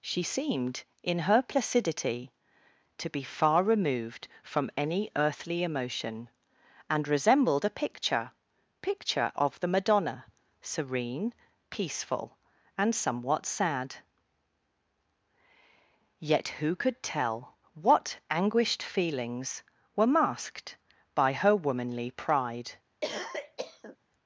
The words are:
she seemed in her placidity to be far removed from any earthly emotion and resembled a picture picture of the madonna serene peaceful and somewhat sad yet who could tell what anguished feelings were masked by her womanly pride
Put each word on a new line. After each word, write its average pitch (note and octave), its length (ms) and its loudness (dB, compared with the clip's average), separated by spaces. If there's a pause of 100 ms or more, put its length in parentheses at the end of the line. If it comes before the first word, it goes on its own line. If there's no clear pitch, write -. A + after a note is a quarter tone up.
she - 220 -4
seemed D#3+ 600 -2 (200)
in F3 160 0
her G3+ 240 4
placidity D#3 880 -2 (680)
to - 120 -6
be C#3 140 -4
far D#3 400 4
removed D3 640 0 (160)
from C3+ 320 -2
any E3 400 0
earthly D#3+ 480 0
emotion B2 680 -4 (600)
and D3+ 180 2
resembled D#3 560 4
a G3+ 140 -2
picture - 540 -2 (500)
picture - 540 -2
of - 240 -2
the - 80 0
madonna F#3 580 0 (340)
serene B2+ 760 -4 (340)
peaceful - 680 -6 (440)
and G#3+ 160 2
somewhat B2 500 -2
sad C#3 520 -2 (2250)
yet - 400 0
who D#3 160 0
could F3 280 -2
tell A#2+ 520 -4 (200)
what F#3+ 440 2 (120)
anguished G#3 500 2
feelings C3 800 -2 (340)
were G#3+ 120 4
masked - 680 0 (360)
by C3+ 200 4
her G3+ 220 6
womanly B2 540 -2
pride A#2+ 640 -2 (1500)